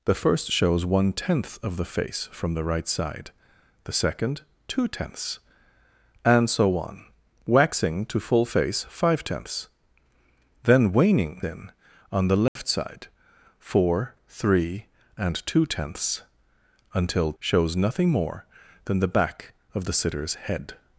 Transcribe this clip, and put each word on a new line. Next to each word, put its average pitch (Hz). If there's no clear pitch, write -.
The 98
first -
shows 87
one 95
tenth -
of 90
the 87
face -
from 85
the 80
right 82
side, -
the -
second 113
two 254
tenths, -
and 120
so 98
on, -
waxing 110
to -
full 117
face 82
five 170
tenths; -
then 117
waning 113
in 85
on 95
the 95
left 110
side, -
four, 90
three, 95
and 87
two 160
tenths, -
until 90
shows 82
nothing 117
more 87
than 98
the 92
back -
of 92
the 85
sitter's 78
head. 71